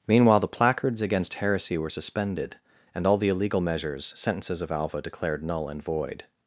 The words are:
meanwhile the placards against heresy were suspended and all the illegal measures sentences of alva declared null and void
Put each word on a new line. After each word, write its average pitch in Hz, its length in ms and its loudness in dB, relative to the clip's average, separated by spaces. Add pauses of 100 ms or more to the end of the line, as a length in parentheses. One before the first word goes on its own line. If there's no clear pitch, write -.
meanwhile 110 320 8
the 98 80 0
placards 120 540 0
against 98 340 0
heresy 101 420 -2
were 80 120 -2
suspended 87 680 -4 (380)
and 90 120 -2
all 101 120 6
the 101 100 2
illegal 98 320 0
measures 78 540 -4
sentences 92 480 -4
of 82 80 -6
alva 78 320 -4
declared 78 400 -4
null 80 260 -4
and 73 140 -10
void 76 420 -6 (240)